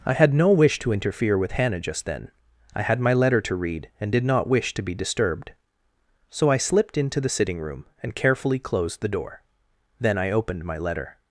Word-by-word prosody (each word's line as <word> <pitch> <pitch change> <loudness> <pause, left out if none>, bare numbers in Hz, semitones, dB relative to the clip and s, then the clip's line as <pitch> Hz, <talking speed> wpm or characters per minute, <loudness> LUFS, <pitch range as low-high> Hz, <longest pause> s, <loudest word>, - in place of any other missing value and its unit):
I 130 - 0
had 150 0 +6
no 165 +6 +5
wish 155 -8 +6
to 120 - -1
interfere 100 +1 0
with 95 -1 -2
Hannah 125 -8 0
just 75 -3 -6
then. - - -8 0.4
I - - -4
had 115 +1 +1
my 125 0 +3
letter 125 -2 +4
to 95 - -3
read, 85 -4 -6
and 105 -1 -5
did 120 0 +2
not 130 -2 +1
wish 130 -3 +1
to - - -5
be 90 -2 -6
disturbed. - - -2 0.8
So 155 - +2
I 135 - +4
slipped 190 +3 +1
into 145 0 -1
the 130 - -1
sitting 95 -7 -1
room 75 -4 -10 0.2
and - - -8
carefully 130 0 +2
closed 85 -9 -4
the - - -1
door. - - -7 0.6
Then 105 -3 +1
I 95 +1 -1
opened 95 -6 -2
my 80 -3 -7
letter. 85 0 -6
115 Hz, 210 wpm, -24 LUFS, 90-130 Hz, 0.8 s, had